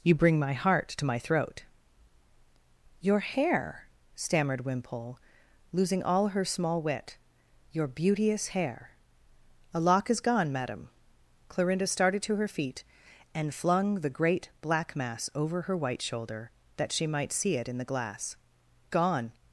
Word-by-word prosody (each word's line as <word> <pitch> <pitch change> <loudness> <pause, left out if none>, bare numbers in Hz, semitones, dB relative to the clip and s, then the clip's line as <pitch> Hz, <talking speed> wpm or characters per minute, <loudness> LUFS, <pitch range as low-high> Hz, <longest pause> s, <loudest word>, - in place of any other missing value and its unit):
"You 175 0 +8
bring 165 0 +6
my 140 -1 0
heart 165 +5 +3
to 145 - -2
my 120 -3 0
throat!" 155 +3 -1 1.4
"Your 200 +3 +4
hair!" 275 - 0 0.3
stammered 135 -6 +1
Wimpole, 125 -1 -6 0.5
losing 185 +1 +2
all 190 +4 +3
her 200 -1 0
small 170 -2 0
wit 150 -4 -4 0.5
"your 160 -1 -1
beauteous 200 +9 +2
hair! 170 - -4 0.8
A - - +1
lock 185 +7 +5
is 235 -2 +4
gone, 230 -12 +2
madam!" 130 -2 -5 0.6
Clorinda 185 +1 +1
started 190 +1 +3
to 215 -1 +1
her 210 0 +1
feet, 150 -9 -5 0.5
and 155 -2 -2
flung 185 +7 +2
the 160 -7 -2
great 165 +6 +1
black 160 +1 0
mass 120 -5 -3
over 160 +5 -1
her 190 +1 -1
white 130 -8 -2
shoulder, 115 -1 -6 0.2
that - - -2
she 165 - +2
might 145 -3 -2
see 195 -4 +2
it 120 0 -5
in 125 0 -6
the 125 +1 -6
glass. 120 -6 -4 0.5
"Gone!" 170 -10 +1
165 Hz, 145 wpm, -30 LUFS, 135-190 Hz, 1.4 s, You